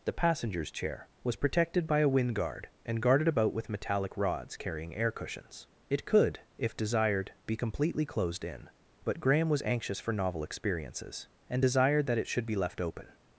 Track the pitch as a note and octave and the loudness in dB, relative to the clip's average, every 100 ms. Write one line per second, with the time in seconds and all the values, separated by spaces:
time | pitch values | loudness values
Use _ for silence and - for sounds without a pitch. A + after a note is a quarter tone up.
0 | - - E3+ D#3+ A2+ F2 D#2 - D#2 B1+ | -4 2 2 2 -2 -2 -4 -4 -6 -6
1 | - _ - - C#3 F3 E3 F3+ D#3+ D3+ | -14 _ -4 0 2 2 2 0 2 2
2 | D3 C3 B2 G#2 E2 A#1+ - _ - A#2 | 4 4 2 0 -2 -4 -12 _ -4 0
3 | A#2+ C#3 D#3+ D3 A2 A2 - G#2 - G2+ | 4 6 4 4 2 0 -4 -6 -2 -2
4 | G2 - G2 D#2 B1 - - D#2+ E2 D#2+ | -2 0 0 0 -6 -8 -6 -6 -6 -2
5 | A2+ - - - - - - _ _ C#3+ | -2 -2 -8 -10 -14 -20 -20 _ _ -4
6 | - G#3+ A2 D2+ - - B2 - G#2+ A2+ | 4 4 4 0 -16 -4 -4 -2 0 2
7 | A2 G2 G2 - - A2 A2+ - D#3+ - | 2 2 -2 -10 -6 -2 -2 -2 -2 0
8 | D3+ - F2+ E2+ F2 C2+ - _ _ _ | -2 0 -2 -2 -8 -8 -14 _ _ _
9 | - - C3 D3 D#3+ C#3+ - B2 - G2 | -4 0 2 4 4 0 0 -2 -2 -4
10 | - G#2+ F#2 E2+ D#2 - G#2 F2 C2+ - | -2 0 0 -2 -6 -4 -2 -2 -4 -10
11 | - - - _ - B2+ B2+ C3 C3 D3 | -10 -12 -14 _ -4 2 2 4 4 2
12 | C#3 A#2 G2 - A2+ G2+ F2+ - F2 - | 2 0 0 -2 0 0 0 -2 -4 -4
13 | - - _ | -16 -20 _